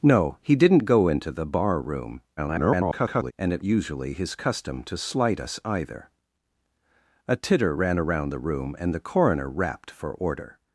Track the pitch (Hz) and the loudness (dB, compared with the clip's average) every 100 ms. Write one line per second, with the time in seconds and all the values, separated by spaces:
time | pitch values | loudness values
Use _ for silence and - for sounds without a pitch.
0 | 147 120 76 - - 139 180 180 113 117 | 8 6 4 -4 0 4 6 6 6 4
1 | 87 73 80 78 78 87 101 85 65 69 | 6 2 -2 -6 -4 0 0 0 -2 -6
2 | 57 62 _ - 76 82 87 92 90 - | -8 -14 _ -8 -4 0 2 2 0 0
3 | 123 123 127 - 90 87 95 110 85 69 | -2 -2 -4 -4 -2 -2 0 0 0 -6
4 | 65 73 90 - 135 - - 65 - 87 | -6 -6 -6 -4 -4 -4 -8 -10 -8 -8
5 | - 135 117 101 64 - 110 98 78 58 | -6 -2 0 0 -6 -10 -4 -4 -4 -10
6 | - _ _ _ _ _ _ _ _ _ | -16 _ _ _ _ _ _ _ _ _
7 | _ _ - 123 - 185 98 73 92 87 | _ _ -4 -4 0 2 2 2 0 2
8 | 80 80 71 69 73 71 67 73 87 82 | 0 -2 -2 -4 -4 -4 -6 -4 -4 -4
9 | - 185 151 76 67 71 85 - - - | -2 2 2 2 -4 -4 -4 -4 -16 -12
10 | 76 - 90 71 - - _ | -10 -4 -4 -4 -10 -18 _